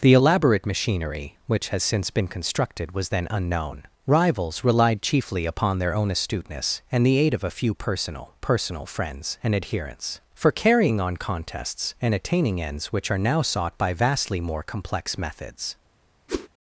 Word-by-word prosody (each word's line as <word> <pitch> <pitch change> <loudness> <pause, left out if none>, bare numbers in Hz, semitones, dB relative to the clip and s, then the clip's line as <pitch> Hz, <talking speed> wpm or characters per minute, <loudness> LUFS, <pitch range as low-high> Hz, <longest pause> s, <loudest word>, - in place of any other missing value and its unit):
The 130 -1 +10
elaborate 135 - +6
machinery 80 -8 -2
which - - 0
has - - -1
since 95 -4 +1
been 110 -5 0
constructed 85 -1 -3
was 95 -1 -3
then 90 -3 -1
unknown; 85 -8 -3 0.2
rivals 130 - +3
relied 115 -3 +4
chiefly 100 - 0
upon 95 +4 0
their 90 -1 0
own 105 -1 +1
astuteness 95 - -2
and 125 -1 +4
the 135 +1 +6
aid 155 +1 +4
of - - -7
a - - -4
few 115 -5 0
personal - - -4
personal - - -1
friends 70 +4 -5
and 115 -3 +1
adherents 100 -3 -4
for - - +4
carrying 220 - +5
on 90 -2 -2
contests 85 -2 -5
and 115 -4 +2
attaining 110 - 0
ends 75 +3 -6
which 105 +1 -1
are 100 - +2
now 115 +12 +2
sought 85 - -1
by 90 - +1
vastly 115 0 +1
more 80 -3 -5
complex - - -5
methods. - - -7
100 Hz, 160 wpm, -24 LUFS, 85-125 Hz, 0.2 s, The